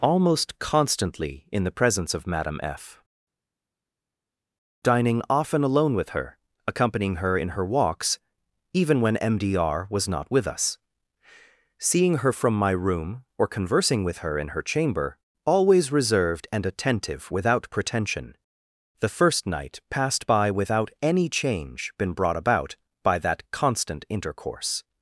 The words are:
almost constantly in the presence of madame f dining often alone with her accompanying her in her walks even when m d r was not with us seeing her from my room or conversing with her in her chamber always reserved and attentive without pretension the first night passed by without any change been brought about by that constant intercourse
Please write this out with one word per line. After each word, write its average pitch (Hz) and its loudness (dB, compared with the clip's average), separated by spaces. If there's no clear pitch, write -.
almost 170 2
constantly 87 -2
in 98 0
the 90 -2
presence 101 2
of 82 -6
madame 78 -4
f - -10
dining 120 2
often 147 2
alone 143 4
with 87 0
her - -6
accompanying 104 0
her 92 0
in 87 -2
her 90 -4
walks 101 0
even 156 2
when 110 4
m 113 2
d 98 0
r 85 0
was 101 -2
not 73 -4
with 127 2
us - -4
seeing 175 2
her 127 2
from 117 2
my 101 4
room 90 -2
or 113 4
conversing 107 0
with 87 -2
her 76 -4
in 76 -6
her 80 -6
chamber 87 -2
always 185 4
reserved 104 2
and 104 -2
attentive 95 -4
without 113 0
pretension 101 -4
the 110 0
first - 2
night 73 -6
passed 135 -2
by 104 2
without 107 0
any 170 2
change 82 -4
been 92 -2
brought 85 0
about 85 0
by 90 2
that 82 -2
constant 113 -2
intercourse - -8